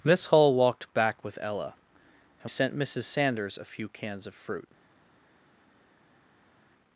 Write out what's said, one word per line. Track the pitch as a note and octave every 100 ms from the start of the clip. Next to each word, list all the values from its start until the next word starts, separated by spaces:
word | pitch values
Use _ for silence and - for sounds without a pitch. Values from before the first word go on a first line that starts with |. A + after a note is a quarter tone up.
Miss | C#3+ F3+ -
Hull | D#3 D3
walked | B2+ B2 - -
back | A#2+ A2 G#2
with | G#2+ -
Ella, | G#2+ G2+ C#2+ - _ _ _ _ _ _
and | -
sent | - C3+
Missus | C#3+ C#3 C3 -
Sanders | - C#3 A2+ G2 -
a |
few | - - G#2+
cans | - A2 G2+ F#2+
of |
fruit. | - - F#2 - _ _ _ _ _ _ _ _ _ _ _ _ _ _ _ _ _ _ _ _ _ _